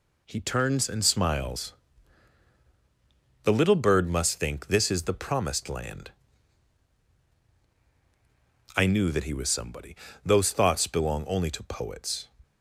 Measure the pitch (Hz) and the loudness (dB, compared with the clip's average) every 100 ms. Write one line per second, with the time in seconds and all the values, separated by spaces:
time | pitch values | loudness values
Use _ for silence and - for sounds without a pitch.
0 | _ _ _ 117 - 123 131 139 - 110 | _ _ _ -8 -2 0 0 0 -2 0
1 | 107 - 85 73 64 60 - _ _ _ | 0 2 2 0 -4 -8 -12 _ _ _
2 | _ _ _ _ _ _ _ _ _ _ | _ _ _ _ _ _ _ _ _ _
3 | _ _ _ _ - 165 170 196 104 95 | _ _ _ _ 2 4 4 4 6 4
4 | 87 85 82 - 76 71 - 101 - 90 | 4 0 0 -2 -4 -4 0 0 2 -2
5 | 82 90 - 139 82 - - 64 55 50 | -2 -8 -4 -4 -2 -6 -6 -10 -10 -14
6 | - _ _ _ _ _ _ _ _ _ | -18 _ _ _ _ _ _ _ _ _
7 | _ _ _ _ _ _ _ _ _ _ | _ _ _ _ _ _ _ _ _ _
8 | _ _ _ _ _ _ - - 95 104 | _ _ _ _ _ _ -6 0 2 2
9 | 90 76 73 69 65 - 58 58 - - | 2 -2 -4 -6 -4 -4 -6 -14 -18 -20
10 | - - 90 104 95 - 95 80 - 85 | -20 -12 4 4 4 4 2 2 -2 0
11 | 78 76 78 95 82 - - - 57 50 | 0 -2 -2 -2 -2 -4 -12 -8 -8 -8
12 | - - - _ _ _ | -8 -10 -10 _ _ _